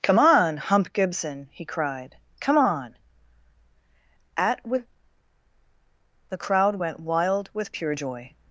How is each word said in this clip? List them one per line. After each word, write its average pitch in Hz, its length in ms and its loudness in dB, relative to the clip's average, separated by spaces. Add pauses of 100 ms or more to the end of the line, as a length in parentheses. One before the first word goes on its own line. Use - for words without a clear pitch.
"Come 190 140 4
on, 220 400 4
Hump 196 360 0
Gibson," 156 580 -4
he - 140 -14
cried, 135 500 -6 (240)
"come 294 180 2
on!" 156 380 0 (1400)
at 202 300 0
with 240 200 -4 (1400)
the 185 80 -6
crowd 196 440 0
went 165 200 -6
wild 170 540 0
with 208 200 -6
pure 151 220 -4
joy. 127 400 -10 (160)